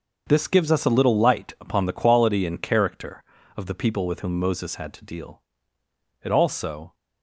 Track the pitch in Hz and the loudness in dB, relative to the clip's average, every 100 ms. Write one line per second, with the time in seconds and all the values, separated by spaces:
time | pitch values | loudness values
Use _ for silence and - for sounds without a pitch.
0 | _ _ - 151 - 180 156 151 135 120 | _ _ 0 0 4 0 2 0 2 4
1 | 131 107 113 - - - - 104 92 - | 4 4 2 2 -6 -18 -4 -2 -2 0
2 | 117 120 113 104 87 85 - 110 98 _ | 4 4 4 2 -2 -4 0 0 0 _
3 | 76 - _ _ _ - 92 92 120 107 | -16 -16 _ _ _ -12 -8 -2 -2 -2
4 | 90 85 92 87 92 92 85 - 76 - | -4 -4 -4 -2 -2 -4 -8 -10 -12 -14
5 | - 85 - - _ _ _ _ _ _ | -14 -12 -12 -18 _ _ _ _ _ _
6 | _ _ 95 113 131 - 85 76 82 _ | _ _ -2 0 0 -2 -8 -8 -14 _
7 | _ _ | _ _